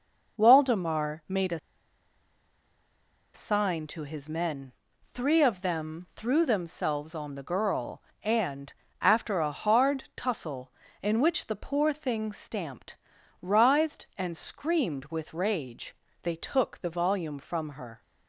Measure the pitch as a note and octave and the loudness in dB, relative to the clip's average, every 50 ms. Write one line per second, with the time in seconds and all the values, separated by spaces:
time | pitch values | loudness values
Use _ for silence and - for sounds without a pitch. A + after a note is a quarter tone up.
0 | _ _ _ _ _ _ _ - G#3 A3+ B3+ C#4 C4+ C4 A#3 G3 F3 E3 D#3 D#3 | _ _ _ _ _ _ _ 4 8 10 10 10 8 4 0 0 0 0 0 0
1 | D3+ D3+ D3+ D#3+ _ - F#3+ G3 F#3+ F3+ F3 D#3+ _ _ _ _ _ _ _ _ | -2 -2 -4 -8 _ -2 0 0 0 0 -2 -6 _ _ _ _ _ _ _ _
2 | _ _ _ _ _ _ _ _ _ _ _ _ _ _ _ _ _ _ _ _ | _ _ _ _ _ _ _ _ _ _ _ _ _ _ _ _ _ _ _ _
3 | _ _ _ _ _ _ - - - - G#3+ G#3 G#3 G3 E3+ D#3+ D#3 D3+ - E3+ | _ _ _ _ _ _ -16 -16 -4 -2 0 0 2 0 0 -2 -4 -6 -8 -10
4 | D3+ C#3 D#3 D3 C#3 D3 D#3 E3 F3 E3+ D3 C#3 C3+ B2+ _ _ _ _ _ _ | -8 -6 -8 -8 -6 -6 -4 -2 -2 -2 -2 -4 -10 -14 _ _ _ _ _ _
5 | - _ _ - B3 C#4+ D#4+ E4 D4+ B3 G3+ F3+ - F3+ E3+ D#3+ D#3 D#3 D#3 E3 | -20 _ _ -2 0 2 4 4 4 4 2 0 -4 -2 -2 -2 -4 -6 -8 -10
6 | F3+ _ _ - G#3+ A#3 C4+ D#4+ E4+ C#4 A3 F#3 F3 E3 - - F#3 D#3+ D3+ D3 | -12 _ _ -6 -2 0 2 2 2 2 2 0 0 -6 -6 -2 -2 0 0 -2
7 | D3 D#3 - D#3+ D3+ D3 C#3 C#3 C3+ C#3+ F3 F#3+ A3 G3+ D#3+ C3 A#2+ A2+ F#2+ - | -4 -6 -8 -6 -6 -6 -8 -10 -6 -4 -2 0 0 0 0 -2 -2 -6 -10 -12
8 | _ _ _ _ - G#3 A3+ A#3 F#3 D3 C#3 C#3 C#3 - - _ _ _ _ _ | _ _ _ _ -2 0 0 0 0 -2 -4 -8 -10 -14 -16 _ _ _ _ _
9 | - F3+ G#3+ A3+ - - G3+ F3 D#3 D3+ C#3+ - - G#3 G#3+ A#3+ C4 C#4 C#4+ C4 | 4 4 4 4 2 -2 0 0 0 0 -2 -2 2 4 4 6 6 4 2 -2
10 | - - _ - - B3+ A#3 - - D#3+ C#3 B2+ B2+ _ _ _ - - _ _ | -6 -12 _ -4 -4 -4 -4 -2 -4 -6 -6 -6 -10 _ _ _ -20 -20 _ _
11 | - G#3 G#3+ A3+ C4 C#4 A#3 - - - G#3+ G3+ - - C#4 C#4+ D4 D4+ C#4+ D4 | -2 0 2 4 2 2 2 0 -4 -4 -6 -6 -4 -2 0 2 2 2 0 -2
12 | - C4+ A#3 G#3+ A3 G#3+ G3+ - - - - G#3 E3+ C#3+ B2+ - - - - _ | -2 -2 -2 -2 -2 -4 -6 -8 -8 -6 -4 -4 -4 -6 -8 -12 -16 -20 -20 _
13 | _ _ _ _ _ _ _ _ - F3+ G3+ G#3+ A#3 B3+ C#4 D4+ D#4+ D4+ - - | _ _ _ _ _ _ _ _ -2 2 4 6 6 6 6 4 2 0 -2 -12
14 | - _ _ - F#3 F3 E3+ - - - - - - D4+ F4 E4+ B3+ F3 D3 C3+ | -20 _ _ -4 -4 -4 -4 -6 -8 -10 -12 -6 -2 0 2 2 2 0 -2 -4
15 | C3+ - E3 D#3+ D#3 - - E3 F#3 G#3+ G#3+ E3 C3+ B2+ A#2 - - - - _ | -6 -4 -6 -6 -6 -6 -4 -2 -2 0 0 -2 -4 -8 -10 -12 -14 -14 -16 _
16 | _ _ _ _ _ F3 E3 E3 - - - C4+ G#3+ - - - - E3+ D#3+ F3 | _ _ _ _ _ -4 -4 -4 -8 0 2 2 2 2 -4 -6 -6 -4 -2 0
17 | F3 F#3 G3+ F#3+ E3+ D#3 D3 C#3+ - - F3 E3 D#3 D3 C3+ C#3 C3+ A#2 A2+ - | 0 2 0 0 -2 -4 -6 -8 -8 -4 -4 -4 -4 -4 -8 -10 -12 -12 -12 -16
18 | _ _ _ _ _ | _ _ _ _ _